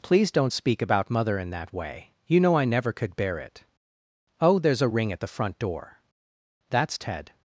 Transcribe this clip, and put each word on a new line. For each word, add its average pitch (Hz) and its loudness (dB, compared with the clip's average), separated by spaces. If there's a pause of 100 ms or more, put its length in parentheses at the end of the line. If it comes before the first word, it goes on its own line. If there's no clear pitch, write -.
"Please 196 4
don't 135 0
speak - -2
about 101 0
mother 113 0
in 92 -6
that 85 -8
way; 85 -10 (140)
you 170 4
know 180 4
I 139 2
never 120 0
could 104 -6
bear 92 -4
it. - -18 (800)
Oh, 180 4
there's 143 2
a 135 2
ring 110 0
at 90 -8
the 92 -6
front 101 -6
door! 87 -8 (720)
That's 127 0
Ted." 78 -10 (200)